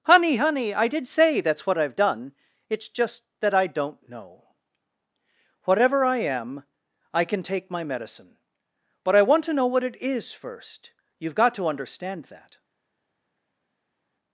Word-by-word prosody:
"Honey, 340 -4 +7
honey! 265 -6 0
I 220 +3 +2
did 295 0 -4
say 320 +2 +4
that's 155 -1 -1
what 190 -2 +1
I've 150 -5 -1
done. 140 - 0 0.4
It's 220 0 -3
just 235 0 -3
that 210 -2 +1
I 190 0 +4
don't 145 -4 -6
know. 120 -2 -17 1.2
Whatever 255 +9 +4
I 255 0 +2
am, 135 - -4 0.5
I 170 +1 +2
can 195 0 -4
take 190 0 -5
my 175 -1 -5
medicine, 120 - -7 0.7
but 185 +2 +2
I 205 - +10
want 295 +10 +5
to 325 0 -3
know 260 -4 +2
what 255 0 +1
it 255 -1 -4
is 260 -2 -3
first. 480 -1 -14 0.3
You've 160 -2 -7
got 240 +2 +4
to 185 -4 -3
understand 155 +4 -6
that." - - -24
205 Hz, 155 wpm, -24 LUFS, 160-255 Hz, 1.2 s, I